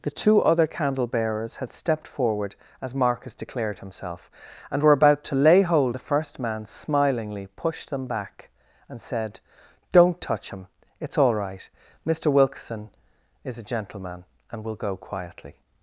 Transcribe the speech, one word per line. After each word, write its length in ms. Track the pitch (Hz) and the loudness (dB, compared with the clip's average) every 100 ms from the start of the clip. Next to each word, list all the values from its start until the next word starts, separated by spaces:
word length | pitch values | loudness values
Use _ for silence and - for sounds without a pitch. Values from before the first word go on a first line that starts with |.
The 80 | 143 | -2
two 300 | - 208 214 | 2 4 4
other 240 | - 165 | 4 4
candle 400 | 160 - 147 135 | 2 0 -2 0
bearers 520 | 120 120 113 107 113 - | 0 0 0 -2 -4 -6
had 140 | 127 | -6
stepped 360 | - - 151 - | -4 -2 -2 -4
forward 480 | - 120 104 101 - - _ | -2 0 0 -4 -8 -20 _
as 140 | 131 | -8
Marcus 400 | 135 123 120 123 | 0 0 0 -8
declared 440 | - - 127 110 101 | -10 -8 -4 -4 -4
himself, 520 | 98 - 90 85 - - - - - | -10 -10 -8 -10 -14 -20 -20 -20 -6
and 100 | 147 | 2
were 120 | 151 | 6
about 300 | 139 147 147 | 8 6 4
to 100 | - | 0
lay 260 | 135 147 185 | 4 6 6
hold 360 | 175 165 131 | 6 2 2
the 80 | 127 | -2
first 400 | - 147 156 - | -2 -2 -2 -6
man 260 | 120 110 107 | -4 -4 -6
smilingly 840 | - - 147 143 123 107 104 98 | -6 0 2 2 0 -4 -6 -8
pushed 440 | - 160 - - | -4 -4 -4 -8
them 160 | 135 127 | -8 -4
back, 420 | 113 98 - - _ _ _ _ | -6 -6 -14 -20 _ _ _ _
and 100 | 123 | -12
said: 420 | - 120 110 - _ - - _ _ | -6 -4 -4 -10 _ -20 -20 _ _
"Don't 280 | 180 175 170 | 6 6 2
touch 340 | - 110 - | -4 -6 -6
him. 160 | 98 95 _ _ _ | -10 -14 _ _ _
It's 160 | 151 - | -4 2
all 180 | 131 107 | 2 2
right. 340 | 98 95 - _ _ _ 160 | -4 -8 -16 _ _ _ -4
Mister 260 | 160 156 | 0 2
Wilkeson 600 | 139 135 - - 110 107 _ _ _ _ _ | 4 2 0 -10 -10 -10 _ _ _ _ _
is 140 | 135 117 | -10 -8
a 120 | 104 | -4
gentleman, 540 | 117 101 101 92 90 - _ _ | -6 -6 -10 -10 -10 -14 _ _
and 120 | 110 | -8
will 140 | 110 107 | -8 -4
go 180 | 104 92 | -4 -6
quietly." 600 | - 95 87 - 73 - _ _ | -8 -8 -8 -14 -18 -18 _ _